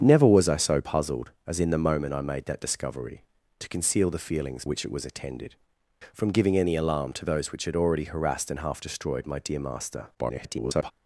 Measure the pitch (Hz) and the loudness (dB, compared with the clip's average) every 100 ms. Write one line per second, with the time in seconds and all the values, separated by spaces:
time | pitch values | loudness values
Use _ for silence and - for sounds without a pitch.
0 | 123 151 135 101 85 76 - 73 - 80 | 8 10 10 8 6 0 2 0 2 -2
1 | 73 64 - _ - 82 85 80 80 78 | 0 -6 -8 _ -10 -2 0 2 2 0
2 | 71 69 69 69 67 71 - - 67 65 | -2 -4 -4 -6 -6 -8 -6 -6 -6 -8
3 | 60 - _ _ _ _ - 90 - 104 | -10 -14 _ _ _ _ -10 -4 0 2
4 | 92 82 - 78 69 64 73 - - 71 | 2 0 -4 -4 -4 -6 -6 -4 -4 -8
5 | 67 - 69 62 - - _ _ _ _ | -8 -10 -10 -10 -12 -16 _ _ _ _
6 | - - 107 104 98 95 90 80 80 76 | -20 -4 0 4 4 4 2 2 0 0
7 | 65 - 85 76 73 80 - 82 85 80 | -4 -6 -2 -2 -2 -6 -4 0 2 2
8 | 76 82 78 67 - 71 78 69 73 - | -2 -2 -2 -2 -6 -6 -4 -6 -8 -8
9 | 80 65 73 71 - 73 69 62 - - | -4 -4 -4 -8 -6 -6 -4 -6 -8 -10
10 | - _ 60 64 - - 58 - - _ | -14 _ -6 -6 -8 -6 -2 -4 -4 _